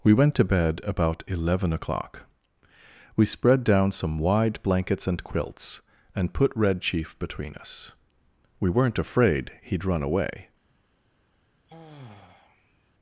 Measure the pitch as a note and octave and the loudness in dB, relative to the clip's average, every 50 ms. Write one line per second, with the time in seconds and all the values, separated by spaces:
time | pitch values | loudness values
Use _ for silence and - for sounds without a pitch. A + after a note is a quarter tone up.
0 | - A2 G#2+ A2+ C#3+ D3 - - G#2+ F2+ G2 F2+ E2 D#2+ D#2+ - - G#2 F#2+ - | 6 6 6 6 6 4 4 2 2 4 4 2 2 2 0 -2 -6 -6 -2 0
1 | E2+ E2 E2 - - - F#2 E2+ E2 E2 F2+ F#2 G2 E2+ D#2+ D#2 - - C2+ G1+ | 0 0 0 -4 -6 -8 -4 -2 0 0 0 0 0 -2 -2 -2 -4 -6 -6 -6
2 | G1+ - - - - _ _ _ _ _ _ _ _ _ _ _ - - - - | -8 -12 -16 -20 -20 _ _ _ _ _ _ _ _ _ _ _ -20 -20 -20 -20
3 | - - - - A2 - - - - A#2+ C3 C3 A#2+ A2+ G2+ F#2+ F#2+ G2 F#2+ - | -20 -6 2 2 2 2 2 2 4 4 4 4 4 4 4 4 4 2 0 -2
4 | - D#2+ D#2 D#2 D#2 F2+ G2+ A2 A2+ A2+ G#2+ - - G2 F#2 F#2 F2+ - G2+ - | -4 -4 -2 0 2 2 2 2 2 0 -2 -4 -2 0 0 0 0 -2 -4 -2
5 | - F#2+ F2+ E2+ - - - E2 - - - - - - - - _ _ _ _ | -2 -4 -4 -4 -6 -6 -6 -4 -6 -6 -8 -10 -10 -10 -10 -12 _ _ _ _
6 | _ _ _ G#2 F#2 F2 _ - C3+ C3+ - A2+ G#2+ G2 F#2+ F2+ - - - E2 | _ _ _ -4 -4 -4 _ 0 0 0 2 0 0 0 0 0 -4 -4 -4 -4
7 | D#2 - - _ F2 D#2+ - - D2 D2 - - - - - - - - - _ | -6 -6 -10 _ -10 -10 -8 -10 -12 -12 -12 -14 -14 -12 -12 -12 -14 -16 -20 _
8 | _ _ _ _ _ _ _ _ _ _ _ _ G#2 F#2 F2 A#2+ C3 B2+ G#2+ - | _ _ _ _ _ _ _ _ _ _ _ _ -2 2 2 2 2 2 0 -2
9 | D#2+ - - B2 B2 G2+ D2+ C2+ B1+ - - - _ - G2+ E2+ F2 F#2+ F2+ D#2+ | -6 0 2 4 4 4 4 2 -2 -6 -16 -20 _ -6 -6 -4 -2 -2 -2 -2
10 | C#2 C#2+ D#2+ G2 D2+ - - - - _ _ _ _ _ _ _ _ _ _ _ | -2 -2 -2 -2 -2 -4 -8 -12 -20 _ _ _ _ _ _ _ _ _ _ _
11 | _ _ _ _ _ _ _ _ _ _ _ _ _ _ E3 E3 E3 D#3 D3+ C#3+ | _ _ _ _ _ _ _ _ _ _ _ _ _ _ -20 -20 -20 -20 -20 -20
12 | C3 A2+ G#2 G#2 G2 F2+ F2+ _ _ _ _ _ _ _ _ _ _ _ _ _ | -18 -20 -20 -20 -20 -20 -20 _ _ _ _ _ _ _ _ _ _ _ _ _